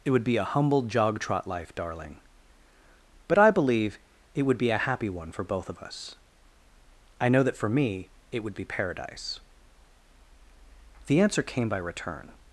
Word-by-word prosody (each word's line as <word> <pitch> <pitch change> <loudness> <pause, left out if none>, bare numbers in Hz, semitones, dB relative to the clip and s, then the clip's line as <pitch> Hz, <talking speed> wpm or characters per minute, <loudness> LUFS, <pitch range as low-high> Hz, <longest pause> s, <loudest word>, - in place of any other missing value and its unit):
It 140 - 0
would 125 -3 +4
be 120 0 +2
a - - +1
humble 145 -1 +2
jog 110 -1 +1
trot 95 -3 -3
life, 90 -4 -8
darling; 80 -3 -9 1.1
but 170 - +3
I 215 +2 +11
believe 115 - +1 0.3
it 145 - -1
would 130 -2 +3
be 120 -1 +2
a 110 +4 +1
happy 125 -4 -2
one 85 -3 -10
for - - -7
both - - -5
of - - -10
us. - - -12 1.0
I 125 - +3
know 130 +2 +6
that 130 - -1
for 110 - -2
me 105 -7 -1 0.2
it 120 - -4
would 105 -3 -9
be - - -8
Paradise." - - -6 1.7
The 145 +4 +5
answer 210 +2 +4
came 125 -3 -3
by 100 -3 -2
return. 85 -1 -9
115 Hz, 170 wpm, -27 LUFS, 95-135 Hz, 1.7 s, I